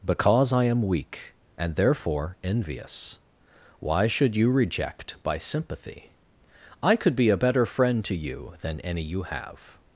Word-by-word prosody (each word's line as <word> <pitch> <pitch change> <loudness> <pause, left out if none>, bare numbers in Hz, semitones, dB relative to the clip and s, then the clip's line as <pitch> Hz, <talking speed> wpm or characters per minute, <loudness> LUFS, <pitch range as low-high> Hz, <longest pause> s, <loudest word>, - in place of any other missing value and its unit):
"Because 130 +2 +4
I 125 -1 +4
am 120 0 +2
weak, 90 - -4 0.2
and 85 -1 -3
therefore 75 +6 0
envious. 95 - -4 0.6
Why 90 +8 +1
should 115 0 +2
you 110 +2 +4
reject 130 -2 -1
by - - -2
sympathy? - - -4 0.7
I 215 +5 +6
could 185 - +1
be 120 -3 +4
a 100 - +5
better 125 -1 +3
friend 125 -4 +1
to 95 - -2
you 80 -4 -8
than 80 -1 -6
any 85 -1 -5
you 90 +5 -5
have. - - -11
110 Hz, 150 wpm, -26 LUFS, 85-125 Hz, 0.7 s, I